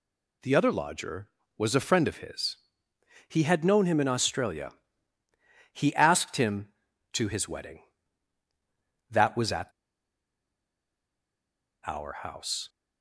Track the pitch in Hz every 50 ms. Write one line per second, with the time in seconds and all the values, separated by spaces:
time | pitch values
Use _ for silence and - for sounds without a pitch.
0 | _ _ _ _ _ _ _ _ - 127 135 160 214 254 185 90 73 73 76 -
1 | - - 80 92 101 _ _ _ _ _ _ - 110 113 117 135 - - - 180
2 | 151 92 - - - - - - - - - _ _ _ _ _ _ _ _ _
3 | _ _ _ - _ _ - 160 151 147 180 165 151 185 208 214 196 175 170 151
4 | 139 135 127 123 - - - - 127 104 82 76 69 - - _ _ _ _ _
5 | _ _ _ _ _ _ _ _ _ _ _ _ _ _ _ - - 143 - -
6 | 147 160 175 180 - - - - 123 107 104 101 101 - _ _ _ _ _ _
7 | _ _ - - 117 98 104 98 - - 80 71 71 - 78 - _ _ _ _
8 | _ _ _ _ _ _ _ _ _ _ _ _ _ _ _ _ _ _ _ _
9 | _ _ 110 107 107 110 - 120 117 98 95 85 85 _ _ _ _ _ _ _
10 | _ _ _ _ _ _ _ _ _ _ _ _ _ _ _ _ _ _ _ _
11 | _ _ _ _ _ _ _ _ _ _ _ _ _ _ _ _ - - 76 76
12 | 76 71 - - - 80 80 80 - - - - - - _ _ _ _ _ _